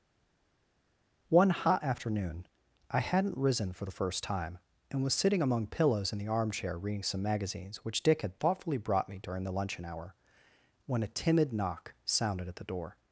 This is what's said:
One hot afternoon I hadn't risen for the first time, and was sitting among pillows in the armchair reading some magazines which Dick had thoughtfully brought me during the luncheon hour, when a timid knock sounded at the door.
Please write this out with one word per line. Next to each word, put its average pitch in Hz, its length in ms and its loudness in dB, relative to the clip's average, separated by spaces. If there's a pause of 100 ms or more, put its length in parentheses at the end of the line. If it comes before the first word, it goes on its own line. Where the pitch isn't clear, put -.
(1300)
One 185 220 8
hot 180 320 2
afternoon 104 640 -2 (460)
I 127 80 2
hadn't 190 400 0
risen 127 340 2
for - 140 -6
the 95 80 -8
first - 320 -2
time, 90 340 -4 (320)
and 135 140 -2
was 135 80 -2
sitting 196 280 2
among 120 260 2
pillows 113 440 2
in 104 80 -4
the 101 80 -4
armchair 107 500 0
reading 101 260 -4
some 95 200 -2
magazines 101 540 -2
which - 260 -6
Dick 156 200 4
had 92 180 -4
thoughtfully 165 360 0
brought 101 300 2
me 98 120 -10
during 95 260 -4
the 95 80 -4
luncheon 95 320 -4
hour, 85 300 -10 (680)
when 123 160 0
a 107 60 0
timid 160 460 2
knock 98 400 -4 (100)
sounded 92 460 -2
at 87 80 -12
the - 80 -12
door. 87 320 -6 (160)